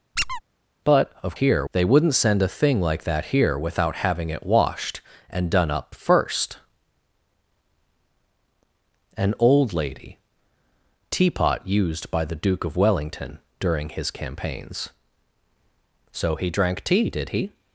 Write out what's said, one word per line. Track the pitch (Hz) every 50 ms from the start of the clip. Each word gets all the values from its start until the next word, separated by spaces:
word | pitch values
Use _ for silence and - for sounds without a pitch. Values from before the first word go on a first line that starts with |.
| _ _ _ - - - 1077 906 _ _ _ _ _ _ _ _ _
But, | 147 147 135 147 - _ -
of | - 92 -
here, | - 135 139 110 73 69 -
they | - 92 90
wouldn't | 92 123 151 160 165 135
send | - - 110 104 98
a | 95 90
thing | - - 151 147 135 101
like | 90 80 80 78 -
that | 87 78 78 -
here | - - 139 123 82 69 69
without | 76 82 - - 87 82 80
having | - - 95 85 80 82 80
it | 78 - -
washed | 92 107 113 85 - - - - - - - _ - - - _ -
and | - 90 90 85
done | - 92 85 78
up | 73 76 - _ -
first! | - - - 180 165 - - - - - - - - _ _ _ _ _ _ _ _ _ _ _ _ _ _ _ _ _ _ _ _ _ _ _ _ _ _ _ _ _ _ _ _ _ _ _ _ _ _ _ _ _ _ _ _ _ _ _ _ _ _ _
AN | - 98 98 107 -
OLD | 117 120 139 143 139 113
LADY. | 90 82 76 69 65 - - - - _ _ _ _ _ _ _ _ _ _ _ _ _ _ _ _ _ _ _
"Teapot | - - 185 180 - - 80 76 67 - -
used | 92 98 107 98 85 78 - - -
by | - 82 80
the | 76 80
Duke | 76 - 98 92 87 -
of | 80 76
Wellington | 87 95 110 101 78 73 76 - - 64 65 - - _ _ _ _
during | - 90 82 76 76 76
his | - 80 71 -
campaigns." | - - 76 67 76 - - 78 65 52 50 - - - - - _ _ _ _ _ _ _ _ _ _ _ _ _ _ _ _ _ _ _ _ _ _ _ _
So | _ - - 85 80
he | - 92 90
drank | 85 104 92 90 92 -
tea, | - - 175 214 233 -
did | - 78 69 -
he? | - 143 180 208 _ _ _ _